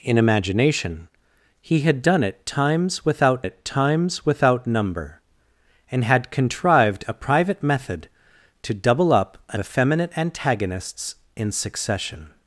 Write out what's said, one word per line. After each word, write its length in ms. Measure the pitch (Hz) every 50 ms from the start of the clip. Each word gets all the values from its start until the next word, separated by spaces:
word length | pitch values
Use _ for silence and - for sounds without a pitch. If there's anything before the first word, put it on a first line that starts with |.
| -
In 140 | 127 120
imagination, 920 | 117 113 113 110 107 90 95 95 107 131 156 147 - - 90 82 80 80 _ _ _ _ _ _ _ _ _ _ _
he 220 | _ - 165 156
had 200 | 139 165 151 131
done 220 | 123 165 185 170 117
it 240 | 98 - _ _
times 580 | - - 143 139 147 156 165 180 185 - - -
without 400 | 156 147 - 147 131 131 127
it 240 | - 92 - _ _
times 600 | - - 139 135 143 151 160 175 180 - - -
without 420 | 151 143 - 147 131 127 123 -
number; 560 | 120 117 110 104 98 85 85 78 71 - _ _ _ _ _ _ _ _ _ _ _ _ _ _ _
and 160 | - 127 120
had 280 | 110 131 123 120 -
contrived 720 | - - 131 117 - - - 180 165 139 113 107 98 92 -
a 80 | - 110
private 480 | _ - - 139 156 175 196 196 -
method 460 | - 147 143 131 - - 92 82 80 - _ _ _ _ _ _ _ _ _ _ -
to 100 | - 113
double 380 | 98 - 123 120 143 180 170
up 260 | 139 101 95 - - - _ -
a 80 | - 107
effeminate 580 | 98 - - 135 127 135 156 165 175 170 -
antagonists 1000 | 160 165 170 - - - 143 123 101 104 92 92 95 - - - - - - - _ _ _ _
in 160 | - 110 104
succession. 800 | 98 - - 107 - - - - 104 92 - - - 78 78 76 _ _ _